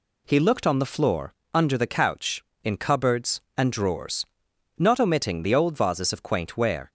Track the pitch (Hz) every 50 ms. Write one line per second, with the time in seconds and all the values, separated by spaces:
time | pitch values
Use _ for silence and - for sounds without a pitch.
0 | _ _ _ _ _ - 147 143 151 208 247 - - 175 139 131 135 - - -
1 | 151 123 90 76 69 - _ _ _ _ - 165 165 143 135 117 120 - - -
2 | 143 95 76 - - - - - _ _ _ _ _ 110 101 - - - 147 135
3 | 131 127 120 120 120 - - - _ _ _ - 135 127 113 113 101 95 82 69
4 | 67 - - - - _ _ _ _ _ _ _ _ _ _ - 165 208 240 254
5 | 240 185 160 143 - - 87 82 82 98 113 143 165 175 151 - 110 92 87 85
6 | 92 - - - - - 110 92 82 - - 113 117 110 87 71 65 -